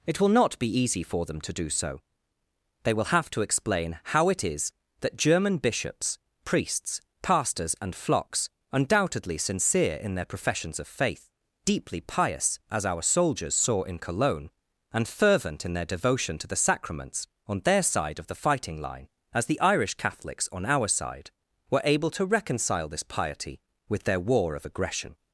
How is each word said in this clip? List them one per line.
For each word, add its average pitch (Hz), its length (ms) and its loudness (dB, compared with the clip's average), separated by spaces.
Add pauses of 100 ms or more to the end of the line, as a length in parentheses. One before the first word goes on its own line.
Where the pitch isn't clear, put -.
It 160 120 -4
will 196 100 6
not 226 280 4
be 117 220 0
easy 117 240 0
for 85 220 -2
them 78 160 -8
to - 120 -8
do 82 160 -4
so. 71 320 -4 (840)
They 117 100 2
will 107 200 0
have 170 180 2
to 117 100 -2
explain 85 640 0
how 160 240 4
it 185 140 0
is 76 280 -2 (300)
that - 160 -2
German 180 400 4
bishops, - 600 -2 (260)
priests, - 580 -2 (200)
pastors, 127 600 0
and 92 140 -4
flocks, - 540 0 (220)
undoubtedly 135 640 2
sincere 95 600 0
in 95 180 -4
their 90 100 -2
professions - 540 -6
of 85 80 -10
faith, - 420 -4 (360)
deeply 151 360 -2
pious, - 580 -2 (120)
as 107 140 -2
our 85 180 -2
soldiers 147 500 2
saw 101 300 2
in 87 160 -6
Cologne, 87 500 -2 (420)
and 113 160 0
fervent 175 580 2
in 90 80 -2
their 85 120 -2
devotion 95 540 0
to - 80 -10
the - 80 -6
sacraments - 720 -2 (180)
on 101 140 -2
their 185 240 4
side 76 340 0
of 82 100 -12
the 87 80 -8
fighting 110 460 -2
line, 67 260 -10 (260)
as 120 120 2
the 151 140 0
Irish 175 340 2
Catholics - 580 -4
on 90 140 -4
our 127 220 2
side, 67 420 -4 (400)
were 135 140 2
able 151 280 2
to - 140 0
reconcile 120 640 0
this 78 140 -8
piety 73 560 -6 (280)
with 104 160 -2
their 95 160 2
war 90 360 2
of 71 100 -10
aggression. - 520 -6 (180)